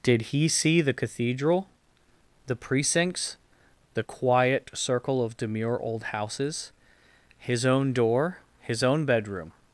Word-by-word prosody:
Did 120 -3 +4
he 140 +8 +1
see 160 +1 +5
the 135 -5 +1
Cathedral, 140 - -1 0.8
the 125 - -2
Precincts, 140 - +1 0.6
the - - -2
quiet 125 +1 +2
circle 125 0 0
of 115 0 -6
demure 115 +1 -3
old 115 0 -5
houses, 115 +8 -5 0.7
his 125 +1 -2
own 135 +1 +3
door, 125 +8 +1 0.2
his 120 0 -3
own 140 +4 +3
bedroom? 100 - -1
125 Hz, 125 wpm, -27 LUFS, 115-140 Hz, 0.8 s, see